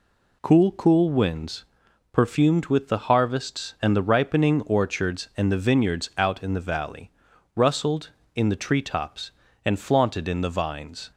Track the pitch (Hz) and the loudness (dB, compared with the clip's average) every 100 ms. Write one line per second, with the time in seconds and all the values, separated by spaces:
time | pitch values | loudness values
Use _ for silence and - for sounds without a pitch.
0 | _ _ _ _ - 160 190 - 170 165 | _ _ _ _ 4 6 6 2 4 4
1 | 170 135 95 80 80 - _ _ _ _ | 4 2 0 -2 -10 -12 _ _ _ _
2 | _ - 117 - 151 170 - 135 135 107 | _ 0 0 2 2 2 2 -2 0 -6
3 | - 123 123 127 - - - - 107 101 | 0 2 2 -4 -8 -12 -14 -2 0 2
4 | 95 113 139 156 151 151 - 104 98 - | 2 2 2 0 2 0 0 0 0 -2
5 | 92 90 - - 98 98 101 131 104 85 | -4 -4 -10 -2 0 0 2 2 2 -2
6 | - - 95 92 95 95 90 80 76 - | -6 -2 -2 -2 -4 -4 -4 -6 -6 -12
7 | - _ _ _ _ - 127 143 151 156 | -20 _ _ _ _ 0 0 0 -4 -4
8 | - _ _ - 107 95 - 139 - 82 | -8 _ _ -2 -2 -2 -2 -2 -2 -6
9 | 73 - - _ _ _ 104 101 - 135 | -6 -12 -18 _ _ _ -4 -4 2 2
10 | 120 95 85 87 90 87 80 73 76 - | 2 -2 -4 -2 -2 -4 -6 -8 -14 -16
11 | - | -18